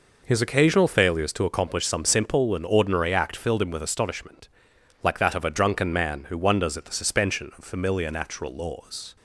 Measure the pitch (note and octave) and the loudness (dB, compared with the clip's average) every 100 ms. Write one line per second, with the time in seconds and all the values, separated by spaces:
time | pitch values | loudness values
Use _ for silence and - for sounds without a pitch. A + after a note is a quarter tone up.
0 | _ _ - A#2 A#2 C3+ D#3+ F#3+ F3 - | _ _ -2 0 2 4 4 6 4 4
1 | F#2 E2 D2+ - F#2 - F2 F2 - E2+ | 4 2 -2 -2 -2 0 -2 -2 -2 -2
2 | E2 A2+ - C#3+ B2 F2+ E2 G#2+ G2 F2+ | 0 0 2 0 2 -2 2 4 4 2
3 | E2 F#2 D#2 - - A2+ F#2 D#2+ D2+ - | 2 0 0 -4 -2 0 -2 -4 -6 -2
4 | G#2 - - - - _ _ _ _ _ | -4 -4 -14 -20 -20 _ _ _ _ _
5 | F#2+ - F#2 F2+ D#2+ D#2 G2+ G2 F#2 F2 | -2 2 0 2 -4 2 2 2 0 0
6 | D#2+ D2 C#2+ F2 F#2+ G2+ E2+ D#2 - - | -2 -4 -8 -2 2 2 0 -4 -8 -6
7 | G2+ - G2 - D2 - - F#2 F#2 F#2+ | -2 0 0 -4 -10 -16 -10 -4 -2 -2
8 | D#2+ D#2+ D#2 - D2 C2+ E2 - - - | -2 -6 -8 -8 -10 -6 -8 -8 -14 -16
9 | - - | -16 -18